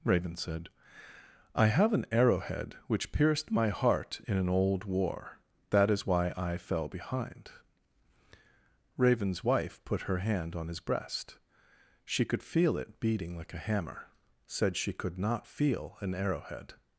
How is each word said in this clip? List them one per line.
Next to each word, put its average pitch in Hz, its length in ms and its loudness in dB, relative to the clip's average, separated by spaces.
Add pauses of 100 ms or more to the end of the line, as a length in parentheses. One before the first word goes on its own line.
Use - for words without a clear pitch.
Raven 90 320 2
said, 82 340 -8 (840)
"I 110 140 4
have 180 260 4
an 151 180 0
arrowhead 101 640 2 (120)
which - 240 -2
pierced 151 400 2
my 113 180 2
heart 104 580 0
in 101 100 2
an 92 120 2
old 95 340 2
war. 95 540 -4 (320)
That 101 220 4
is 101 160 0
why 87 280 2
I 87 220 -2
fell 82 300 -2
behind." - 640 -8 (1500)
Raven's 117 460 2
wife 113 420 0
put 104 160 -2
her 95 160 -2
hand 90 380 -2
on 82 120 -4
his 82 120 -8
breast. - 580 -6 (680)
She - 200 0
could - 180 -2
feel 160 340 2
it - 220 -8
beating 92 380 0
like 82 160 -10
a 80 40 -8
hammer; 95 500 -4 (380)
said 95 300 0
she - 180 -4
could 90 240 -6
not 107 300 -2
feel 123 540 -2
an 95 140 -2
arrowhead. 87 600 -4 (240)